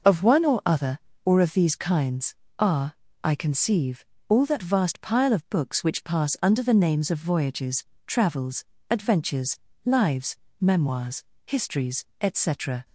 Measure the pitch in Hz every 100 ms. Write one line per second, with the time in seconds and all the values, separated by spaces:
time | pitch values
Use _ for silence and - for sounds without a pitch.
0 | - 170 202 294 330 247 - 156 135 139
1 | - - - 185 175 190 170 - 170 170
2 | 131 127 - - - - 208 151 143 -
3 | - _ 160 147 156 139 - 196 131 127
4 | _ - _ 226 277 294 175 190 180 -
5 | - 233 269 202 _ 175 135 - 165 -
6 | - 165 147 - 190 220 247 220 170 151
7 | 151 156 165 170 139 - 127 127 - -
8 | - - 190 143 131 127 - - _ 233
9 | - 185 - 135 131 - - - 247 254
10 | 185 131 - - - _ 185 185 143 127
11 | 123 - _ - - 269 - 147 127 127
12 | - _ 202 - - 143 - 123 -